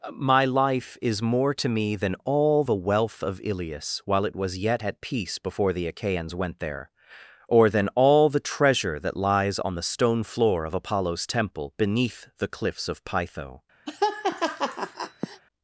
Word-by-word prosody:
My 135 Hz, -1 st, +4 dB
life 130 Hz, -1 st, +1 dB
is 110 Hz, -3 st, -1 dB
more 125 Hz, +5 st, +2 dB
to 135 Hz, 0 st, -1 dB
me 105 Hz, -2 st, 0 dB
than 100 Hz, -2 st, -2 dB
all 150 Hz, +2 st, +4 dB
the 135 Hz, -7 st, +1 dB
wealth 105 Hz, +3 st, 0 dB
of 95 Hz, -1 st, -5 dB
Ilius 85 Hz, -8 st, -5 dB
while 100 Hz, 0 st, +2 dB
it -, -, -3 dB
was 95 Hz, -1 st, -4 dB
yet 110 Hz, +4 st, 0 dB
at 100 Hz, -3 st, -5 dB
peace -, -, -4 dB
before 95 Hz, -2 st, -1 dB
the 90 Hz, -1 st, -4 dB
Achaeans 90 Hz, -3 st, -4 dB
went 90 Hz, -2 st, -5 dB
there, -, -, -7 dB, 0.6 s
or 115 Hz, -2 st, +7 dB
than 100 Hz, -2 st, +2 dB
all 145 Hz, +4 st, +7 dB
the 145 Hz, -1 st, -1 dB
treasure 120 Hz, -, +2 dB
that -, -, -4 dB
lies 100 Hz, +1 st, +2 dB
on 95 Hz, -, -3 dB
the 85 Hz, -, -7 dB
stone 115 Hz, +5 st, +1 dB
floor 110 Hz, -7 st, +1 dB
of 80 Hz, -, -9 dB
Apollo's 95 Hz, -1 st, -2 dB
temple 100 Hz, -, -3 dB
beneath 110 Hz, +2 st, 0 dB
the -, -, -2 dB
cliffs -, -, -4 dB
of -, -, -8 dB
Pytho. 65 Hz, -1 st, -5 dB
105 Hz, 160 wpm, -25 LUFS, 95-125 Hz, 0.6 s, or